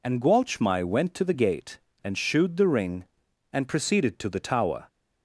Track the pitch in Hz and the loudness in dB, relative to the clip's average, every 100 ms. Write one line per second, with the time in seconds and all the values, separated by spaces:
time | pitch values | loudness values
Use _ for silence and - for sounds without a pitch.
0 | 123 123 131 226 254 - 107 92 90 110 | -2 0 4 4 2 -2 0 0 2 0
1 | 180 - 185 156 107 73 - - _ _ | 0 -2 -4 2 0 0 -8 -20 _ _
2 | 101 95 - 147 185 170 196 127 92 90 | -6 -4 0 2 0 2 2 2 -2 -6
3 | - _ _ _ _ 139 131 156 - 208 | -10 _ _ _ _ -6 -2 -4 0 2
4 | 127 - 104 92 - 123 95 62 - _ | 0 -2 -6 -6 -2 0 0 -2 -10 _
5 | _ _ | _ _